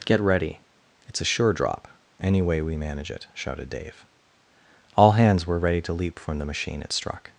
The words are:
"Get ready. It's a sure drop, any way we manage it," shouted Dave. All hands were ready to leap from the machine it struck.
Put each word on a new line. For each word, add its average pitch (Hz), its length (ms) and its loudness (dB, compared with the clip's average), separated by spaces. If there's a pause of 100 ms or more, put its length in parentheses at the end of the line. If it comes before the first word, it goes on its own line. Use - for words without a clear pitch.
"Get 110 140 2
ready. 92 420 0 (460)
It's - 140 -10
a 85 40 -4
sure 95 280 0
drop, 67 340 -4 (320)
any 95 220 2
way 85 220 0
we 80 120 -4
manage 73 360 -6
it," - 240 -12
shouted 67 340 -10
Dave. - 380 -12 (920)
All 104 160 10
hands 104 340 4
were 87 120 -2
ready 87 240 0
to 87 100 -8
leap 85 260 -4
from 76 200 -6
the 73 80 -4
machine 73 360 -8
it - 120 -10
struck. - 340 -10 (100)